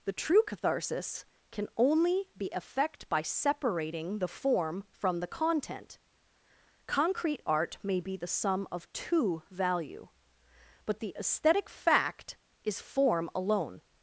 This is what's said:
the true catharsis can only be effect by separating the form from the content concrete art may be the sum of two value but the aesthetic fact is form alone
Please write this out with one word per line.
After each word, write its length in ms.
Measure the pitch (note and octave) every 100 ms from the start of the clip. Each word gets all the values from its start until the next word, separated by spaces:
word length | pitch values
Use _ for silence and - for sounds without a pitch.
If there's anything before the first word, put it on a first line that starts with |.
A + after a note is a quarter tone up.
the 80 | -
true 280 | - - F#4+
catharsis 800 | A4 G3 E3+ D3 - C3+ - - - _ _
can 160 | - G#3 -
only 500 | C4 D#4 E4+ F#4 G4 -
be 120 | G3
effect 540 | F3+ - - D4+ - -
by 120 | D#3
separating 1000 | E3 - C#4+ D4 B3 E3+ D#3 D#3+ E3 G#3
the 80 | F#3
form 580 | - C#4 A3+ D#3 F3+ -
from 280 | _ F#3+ F3
the 80 | F3
content 720 | - D#4+ E4 - C#3+ - - _ _ _ _ _ _ _ _ -
concrete 540 | - E4+ F#4+ D#4 D4+
art 320 | - D#3 E3 -
may 160 | G3 F#3
be 180 | F3+ F#3+
the 100 | F3+
sum 400 | - G3+ F#3+ G3
of 200 | F3 -
two 500 | - - E4+ A3 E3 _
value 560 | F3+ F3+ F3+ C#3+ D#2 - _ _ _ _ - - _
but 140 | - G#3
the 160 | G#3+ -
aesthetic 500 | G3 - D#4 F4+ -
fact 680 | - - C4 C#3+ - - - _ _
is 180 | G#3+ -
form 480 | - - C#4 E3+ E3+
alone 460 | - F#3 G#3 C3+ F#2 _ _